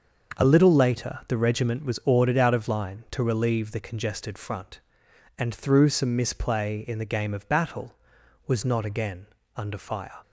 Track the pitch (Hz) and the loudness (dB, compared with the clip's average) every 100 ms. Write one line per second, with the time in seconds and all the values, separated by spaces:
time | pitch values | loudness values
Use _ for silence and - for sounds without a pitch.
0 | _ _ _ - 131 160 180 151 127 120 | _ _ _ 2 6 8 8 6 4 0
1 | 120 - - 123 117 120 120 123 147 117 | -8 -12 -6 0 0 2 -2 -2 -6 -4
2 | - 123 123 123 123 120 110 107 95 98 | 2 4 4 4 4 2 -2 -4 -4 -10
3 | - - 117 113 117 113 107 110 - 110 | -10 -4 -2 0 0 -2 -4 -8 -8 -6
4 | 110 107 - 98 - 104 - - _ _ | -6 -6 -10 -12 -10 -10 -10 -20 _ _
5 | _ _ _ - 120 - 139 139 147 - | _ _ _ -6 -6 -4 4 6 6 2
6 | 127 120 117 - - 110 104 107 - 110 | 0 0 -2 -2 -2 -2 -2 -6 -6 -8
7 | 110 107 104 101 _ 151 170 - 117 _ | -4 -4 -2 -6 _ -2 -2 -8 -12 _
8 | _ _ _ _ - 120 127 117 107 107 | _ _ _ _ -4 -2 0 -2 -2 -4
9 | 107 90 98 _ _ - 104 101 - 107 | -6 -8 -16 _ _ -10 -8 -8 -8 -8
10 | 101 - _ | -8 -16 _